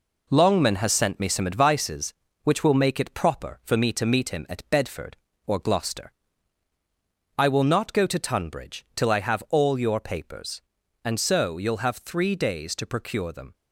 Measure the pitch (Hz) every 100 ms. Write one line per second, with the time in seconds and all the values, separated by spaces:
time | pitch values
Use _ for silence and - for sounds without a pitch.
0 | _ _ _ 139 180 196 127 98 107 -
1 | 104 - 98 - 92 98 143 151 - 73
2 | - _ _ _ - 147 160 135 135 -
3 | - - 175 131 67 - - 113 117 -
4 | 113 127 123 85 73 90 - 147 131 -
5 | - - _ _ - 98 110 95 - -
6 | - _ _ _ _ _ _ _ _ _
7 | _ _ _ - 143 135 139 175 220 -
8 | 185 175 - 113 82 71 64 - _ -
9 | 117 104 98 110 - 156 143 135 113 107
10 | - 85 - 53 - - _ _ _ _
11 | 117 113 - 185 101 82 104 110 127 -
12 | - 170 190 196 123 82 80 - 107 117
13 | - 110 85 80 65 _ _